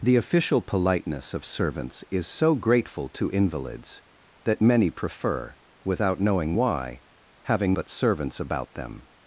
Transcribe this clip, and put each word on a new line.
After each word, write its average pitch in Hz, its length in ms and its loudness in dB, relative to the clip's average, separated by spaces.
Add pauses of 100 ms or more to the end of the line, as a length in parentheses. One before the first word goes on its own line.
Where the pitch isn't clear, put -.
The 123 120 6
official 135 460 2
politeness 90 720 0
of 76 100 -8
servants 71 680 -4
is 92 160 -2
so 160 260 2
grateful 110 560 0
to - 220 -4
invalids, 69 680 -2 (420)
that 107 160 2
many 113 300 6
prefer, 73 640 -4 (300)
without 95 340 2
knowing 92 380 2
why, 69 460 -2 (420)
having 98 340 2
but - 160 -2
servants 76 500 -2
about 69 360 -6
them. 55 340 -12 (180)